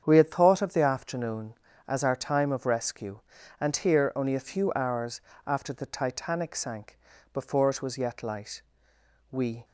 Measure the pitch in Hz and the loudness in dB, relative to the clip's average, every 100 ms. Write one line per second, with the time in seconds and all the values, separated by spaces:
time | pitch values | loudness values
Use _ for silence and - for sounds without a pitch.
0 | - 156 156 - 180 190 - 170 143 131 | 8 6 6 6 6 6 0 2 2 0
1 | - 127 117 110 110 - _ _ - 135 | -6 -6 -4 -6 -10 -16 _ _ -6 -2
2 | 139 127 - 147 143 131 127 117 - - | 0 -2 0 0 0 0 0 0 -2 -8
3 | 101 101 _ - - - 147 143 190 156 | -12 -12 _ -20 -20 -6 -4 0 2 4
4 | 139 143 135 135 - 190 196 - 127 120 | 4 0 -2 -2 -4 -2 -2 0 -2 -2
5 | 120 - _ - - 143 - 131 - - | -4 -10 _ -16 -4 -4 -4 -10 -10 -4
6 | 131 - - 170 165 - 131 113 - _ | -4 -4 -4 -4 -4 -6 -8 -8 -12 _
7 | _ - _ 139 - 139 135 131 135 127 | _ -20 _ -8 -2 2 2 0 -6 -4
8 | 123 - 117 107 104 - _ _ _ _ | -4 -4 -8 -8 -10 -16 _ _ _ _
9 | _ _ _ 131 123 117 - | _ _ _ -4 -2 -4 -12